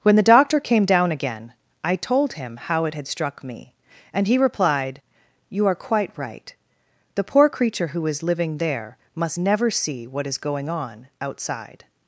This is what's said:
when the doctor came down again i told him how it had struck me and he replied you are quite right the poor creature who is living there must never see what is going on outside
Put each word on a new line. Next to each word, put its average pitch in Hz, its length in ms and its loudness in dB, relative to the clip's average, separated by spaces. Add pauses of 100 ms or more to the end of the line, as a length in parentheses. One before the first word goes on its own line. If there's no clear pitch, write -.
when 214 120 6
the 208 80 6
doctor 269 360 6
came 220 260 2
down 180 260 4
again 117 420 -6 (300)
i 175 120 0
told 269 380 0
him 120 240 -8
how 165 280 -2
it 156 100 -4
had 143 120 -8
struck - 360 -6
me 123 320 -12 (360)
and 202 140 0
he 240 140 2
replied 143 600 0 (480)
you 202 200 0
are 180 200 -2
quite 214 300 0
right 120 380 -10 (580)
the 202 100 -2
poor 285 260 4
creature 214 440 -2
who 160 140 -2
is 151 160 -4
living 165 340 -2
there 127 400 -6 (160)
must 165 260 -4
never 202 320 0
see 127 380 -6
what 135 180 -4
is 135 120 -6
going 143 320 -4
on 127 400 -8 (120)
outside - 600 -8 (240)